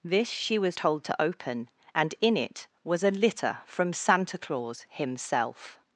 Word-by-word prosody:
This 195 +7 +2
she 220 - 0
was 185 -4 0
told 155 -3 +1
to - - 0
open 125 -7 -3 0.3
and 155 0 +2
in 225 0 +5
it - - -4 0.2
was 175 +2 0
a 200 - +6
litter 200 +2 +1
from 180 -1 -1
Santa 185 +2 +3
Claus 120 -6 -6
himself. 125 - -3
175 Hz, 160 wpm, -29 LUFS, 150-195 Hz, 0.3 s, a